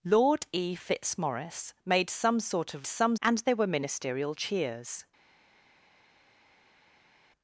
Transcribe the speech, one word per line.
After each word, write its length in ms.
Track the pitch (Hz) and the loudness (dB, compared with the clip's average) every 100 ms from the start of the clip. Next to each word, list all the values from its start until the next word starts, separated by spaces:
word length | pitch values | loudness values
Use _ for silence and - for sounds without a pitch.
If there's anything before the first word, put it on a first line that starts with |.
Lord 440 | 175 214 262 302 - | 4 4 6 2 -2
E. 220 | - 175 | -4 -4
Fitzmaurice 1000 | 175 - - - - 156 120 165 - - _ | -6 -2 -2 -2 -2 -2 -2 -6 -12 -14 _
made 240 | 180 185 180 | 2 2 2
some 300 | - 226 233 | 0 2 2
sort 340 | - 180 156 | 0 -2 -2
of 140 | 147 139 | -8 -10
some, 300 | - 226 226 | 2 2 4
and 180 | 226 226 | 2 2
there 180 | 262 226 | 2 2
were 100 | 202 | 2
Ministerial 680 | 156 139 - 135 127 143 151 | 0 -2 -4 -4 -2 -4 -4
cheers. 720 | - 196 135 117 120 - - _ _ _ _ _ _ _ _ _ _ _ _ _ _ _ _ _ _ _ _ _ _ _ | -4 -2 -2 -4 -10 -14 -16 _ _ _ _ _ _ _ _ _ _ _ _ _ _ _ _ _ _ _ _ _ _ _